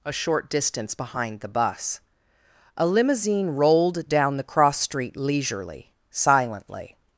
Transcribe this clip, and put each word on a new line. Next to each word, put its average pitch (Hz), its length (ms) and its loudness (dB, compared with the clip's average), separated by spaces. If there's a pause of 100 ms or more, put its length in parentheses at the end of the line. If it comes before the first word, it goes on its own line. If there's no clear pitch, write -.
A 147 80 -6
short - 380 -2
distance 135 460 -2
behind 117 480 -6
the 104 80 -12
bus, 107 500 -2 (760)
a 170 100 2
limousine 208 640 2
rolled 160 580 4
down 143 300 2
the 135 80 -6
cross 143 340 2
street - 380 -6
leisurely, 120 760 -4 (160)
silently. 113 880 0 (200)